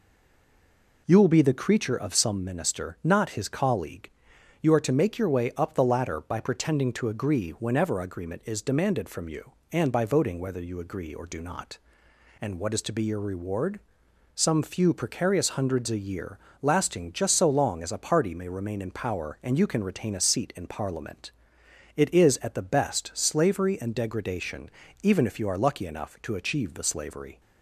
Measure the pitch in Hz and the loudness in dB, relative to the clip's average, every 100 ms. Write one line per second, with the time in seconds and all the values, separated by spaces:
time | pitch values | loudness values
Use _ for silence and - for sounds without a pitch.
0 | _ _ _ _ _ _ _ _ _ _ | _ _ _ _ _ _ _ _ _ _
1 | - 190 190 160 143 127 - 214 - 123 | 6 8 10 8 6 2 2 2 2 -4
2 | 92 - 117 98 92 90 78 - 78 - | 0 0 0 0 -6 -4 -6 -4 -8 -4
3 | 156 202 190 - 98 - 135 113 76 87 | 2 2 2 -4 -8 0 0 0 -2 -12
4 | - _ _ - - _ 156 156 143 131 | -20 _ _ -20 -20 _ 4 4 4 2
5 | 208 - 208 135 120 - 156 - 127 123 | 2 0 0 2 0 -2 -2 2 2 2
6 | 127 78 - 110 - 165 - 151 127 - | 0 -6 -4 -4 -4 -4 -2 0 0 -2
7 | 117 110 139 143 85 76 117 131 180 101 | -4 -2 0 0 -2 -6 0 2 2 -2
8 | 92 - 85 - - 107 - 139 202 180 | -4 -8 -10 -10 -8 -4 0 0 0 -2
9 | 85 - 82 73 - _ _ 165 151 120 | -6 -10 -10 -12 -14 _ _ 0 2 2
10 | 110 151 113 87 92 90 87 90 85 101 | 2 2 2 -4 -6 -8 -8 -8 -8 -8
11 | 80 76 82 82 87 90 - - _ _ | -8 -10 -10 -10 -8 -10 -12 -18 _ _
12 | _ _ _ - 107 90 107 110 - 110 | _ _ _ -12 -8 -4 -2 -2 -4 -4
13 | 110 107 101 92 87 98 170 208 _ _ | -2 -2 -4 -4 -4 -2 -2 -6 _ _
14 | _ _ _ - - 156 143 - 180 143 | _ _ _ -2 2 2 0 2 2 2
15 | 120 - 185 190 - - 135 127 113 110 | -4 -2 2 2 0 0 0 0 0 -4
16 | 98 92 82 98 - _ 139 180 185 98 | -4 -6 -8 -14 -20 _ 2 2 0 -6
17 | 85 85 190 - 170 139 135 85 85 - | -10 -4 0 4 4 4 2 -2 -6 -8
18 | - 170 107 82 90 92 104 104 92 - | 2 2 2 -4 -6 -6 -4 -4 -6 -6
19 | 127 95 76 - 123 139 202 123 95 - | -4 -4 -6 -8 -2 2 2 2 -4 -6
20 | 110 95 - - 101 - 85 - 101 80 | -6 0 0 0 -4 -10 -12 -6 -4 -4
21 | 73 - - _ _ _ _ - - - | -10 -14 -20 _ _ _ _ -20 -12 2
22 | 147 175 165 - 113 - 95 143 101 - | 4 8 6 6 -4 -6 0 0 0 -4
23 | - - - 151 175 202 190 196 117 113 | -6 -4 -2 2 2 2 -2 -2 -4 -2
24 | 117 113 101 90 - 69 71 - - _ | -2 -4 -4 -6 -8 -10 -16 -20 -20 _
25 | 196 190 113 - 104 92 135 - 87 78 | 4 4 4 0 -4 2 0 0 -8 -8
26 | 73 - - 98 - 151 104 - - - | -10 -10 -8 -6 -2 -4 -4 -4 -4 -4
27 | 73 71 69 - _ _ | -8 -10 -14 -16 _ _